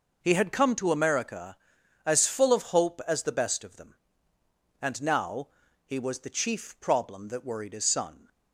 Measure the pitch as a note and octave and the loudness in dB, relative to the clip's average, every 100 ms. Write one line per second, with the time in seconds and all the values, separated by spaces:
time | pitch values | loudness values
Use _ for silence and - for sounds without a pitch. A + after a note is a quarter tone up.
0 | _ _ F3 F3 G3+ - C4+ A3 F#3 D3+ | _ _ 2 2 2 2 2 2 0 2
1 | D#3 C#3 A#2 F#2+ F2+ - _ _ _ _ | 2 0 -2 -12 -12 -16 _ _ _ _
2 | - D#3 - - C4+ A#3 - F3 E3+ - | 0 2 2 4 4 4 4 4 4 -2
3 | - D3+ - B2+ A2+ - F#2+ - E2 - | -2 -2 0 -2 -2 -4 -8 -20 -20 -20
4 | _ _ _ _ _ _ _ _ C3+ B2 | _ _ _ _ _ _ _ _ -6 -4
5 | D3 C#3+ F2+ A2+ C#3+ _ _ _ _ C3+ | 0 0 0 -8 -10 _ _ _ _ -6
6 | B2+ B2 - - A#3 A3+ - - - C3 | -4 -6 -8 -4 -2 -4 -8 -10 2 2
7 | A2+ G2 G#2 B2 B2+ A2 G#2 G#2+ - C#3 | 0 -12 -10 -8 -6 -8 -8 -4 0 0
8 | F2 D#2 - _ _ | -4 -12 -20 _ _